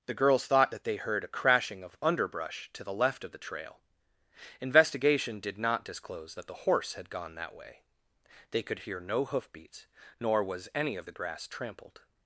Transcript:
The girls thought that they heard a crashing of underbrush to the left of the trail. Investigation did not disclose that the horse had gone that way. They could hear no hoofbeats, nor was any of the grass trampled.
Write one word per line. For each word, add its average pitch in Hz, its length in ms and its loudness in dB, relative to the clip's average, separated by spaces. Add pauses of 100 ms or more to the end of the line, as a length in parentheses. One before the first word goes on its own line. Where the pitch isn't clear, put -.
The 123 60 -4
girls 135 340 4
thought 135 240 6
that 110 120 -10
they 110 140 0
heard 104 260 -2
a - 40 -10
crashing 117 560 2
of 90 180 -16
underbrush 98 720 -2
to - 100 -12
the 98 100 -6
left 123 300 0
of 87 80 -10
the - 60 -14
trail. - 420 -10 (800)
Investigation 135 800 4
did 98 180 -6
not 117 280 0
disclose 85 500 -10
that - 140 -10
the - 180 -12
horse 160 300 2
had 90 140 -12
gone 85 260 -8
that 82 200 -10
way. - 280 -16 (680)
They 113 120 0
could - 180 -6
hear 95 200 -6
no 107 240 0
hoofbeats, - 600 -6 (340)
nor 110 220 4
was 92 300 -6
any 143 240 -2
of 87 100 -10
the 87 80 -12
grass 85 340 -8
trampled. - 560 -10 (220)